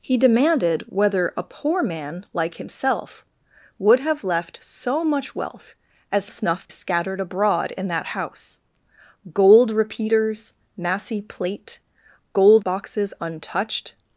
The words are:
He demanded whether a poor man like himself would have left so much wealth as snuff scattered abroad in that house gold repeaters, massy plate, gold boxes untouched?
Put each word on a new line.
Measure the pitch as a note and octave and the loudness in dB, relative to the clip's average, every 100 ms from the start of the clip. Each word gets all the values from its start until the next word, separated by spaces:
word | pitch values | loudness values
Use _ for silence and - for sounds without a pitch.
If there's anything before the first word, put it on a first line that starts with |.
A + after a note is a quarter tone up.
He | - B3+ | -2 2
demanded | B3+ A3+ D4+ D4+ F3 D#3+ - | 4 4 2 2 0 -2 -4
whether | F#3+ G#3 F#3+ F3+ - | 0 0 0 -2 -4
a | |
poor | - - D4 F4+ | -10 -6 -2 -2
man | A#3+ D#3+ D3 F3 - | -2 -4 -8 -10 -8
like | F3 E3 | -4 -4
himself | - - - C4+ A3 - - _ _ _ _ _ _ | -6 -6 -2 0 -2 -6 -20 _ _ _ _ _ _
would | G3+ B3+ | 4 4
have | C#4+ D4 | 2 -2
left | F#3+ E3+ - - | -2 -4 -4 -18
so | - - B3 C#4+ | -14 -6 -2 0
much | E4 C#4+ C4+ | 0 -2 -4
wealth | - D#3+ G#3+ - - _ _ _ | -6 -8 -8 -20 -20 _ _ _
as | G3+ - | -2 -2
snuff | - G3 F3 - | -2 -2 -2 -6
scattered | - - F3 F3+ F#3+ | -12 -4 -2 -2 -6
abroad | F3+ F3+ G#3 E3+ - | -6 0 0 0 -2
in | - F#3 | -6 -4
that | E3+ - | -4 -6
house | G#3 D#3+ - - - _ _ _ _ - _ F3+ | -8 -8 -10 -14 -16 _ _ _ _ -20 _ -6
gold | F3 G3 A3 A#3+ | 4 8 8 8
repeaters, | G#3+ G#3+ - A3 A3 A3 G#3+ - _ _ - | 0 -2 -4 0 2 0 -4 -10 _ _ -6
massy | F3 G3 - G#3+ | -4 -4 -4 -6
plate, | G#3 - F3+ G3+ - - _ _ _ _ _ | -8 -6 -6 -4 -12 -18 _ _ _ _ _
gold | - G3 A3 | 4 8 6
boxes | F#3 F#3+ - - G3+ - | 4 -6 -4 -4 -4 -6
untouched? | E3 D#3+ - - A3 - - _ _ | -8 -8 -6 -6 -4 -8 -10 _ _